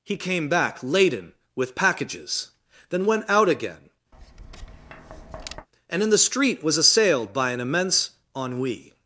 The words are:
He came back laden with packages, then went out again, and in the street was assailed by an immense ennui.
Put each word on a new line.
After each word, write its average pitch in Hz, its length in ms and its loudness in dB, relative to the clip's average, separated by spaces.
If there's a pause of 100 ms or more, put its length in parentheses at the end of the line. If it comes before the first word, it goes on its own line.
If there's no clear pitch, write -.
He 196 140 -6
came 175 320 -4
back 151 320 0
laden 131 520 -2 (220)
with 127 200 -4
packages, - 760 -4 (400)
then 180 160 -2
went 220 220 2
out 202 220 4
again, 107 400 -4 (2000)
and 175 140 -2
in 214 80 2
the 208 80 6
street 254 440 2
was 151 140 0
assailed 156 560 4
by 127 200 0
an 123 80 -4
immense 170 500 -2 (260)
ennui. 127 580 -6 (120)